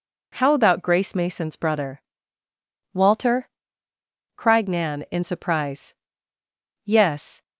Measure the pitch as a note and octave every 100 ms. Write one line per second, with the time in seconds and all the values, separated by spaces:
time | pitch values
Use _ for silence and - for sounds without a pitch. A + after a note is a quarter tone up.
0 | _ _ _ - C4 D4 G#3+ F3 - F3
1 | G3+ F#3 F3 - D#3+ - D#3+ D3 C#3 C3+
2 | _ _ _ _ _ _ _ _ _ F#3
3 | G3 G#3+ B3 B3 - _ _ _ _ _
4 | _ _ _ - A3+ A3+ F#3+ F3 E3 D3
5 | - F3 F3 F3 - D#3+ C#3+ C#3 - _
6 | _ _ _ _ _ _ _ _ - A3
7 | F#3 D3 - - _